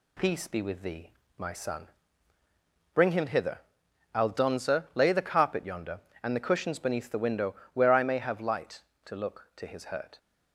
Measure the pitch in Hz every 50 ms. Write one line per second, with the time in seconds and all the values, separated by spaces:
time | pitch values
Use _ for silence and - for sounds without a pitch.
0 | _ _ _ - - 185 175 - - - - 113 101 101 95 90 98 92 82 82
1 | 85 - _ _ _ _ _ - 92 87 87 - - - 82 80 85 - _ _
2 | _ _ _ _ _ _ _ _ _ _ _ _ _ _ _ _ _ _ _ 156
3 | 175 185 170 180 156 127 131 135 90 - - - _ _ _ _ _ _ _ _
4 | _ _ - 110 113 110 104 - 131 131 131 127 - - 139 160 160 - _ -
5 | 135 170 185 185 180 - - 170 151 - - 101 - 95 92 87 85 80 82 92
6 | _ _ _ - - 117 123 120 - - 180 175 - - 151 - - 127 123 120
7 | 117 - - 107 113 120 113 104 101 98 95 - - - _ 127 127 127 127 131
8 | 127 131 131 127 127 127 110 104 113 113 113 90 78 - - - _ _ _ _
9 | _ - 101 98 107 98 - - - _ _ - - 85 101 87 - - - 76
10 | - - - _ _ _ _ _ _ _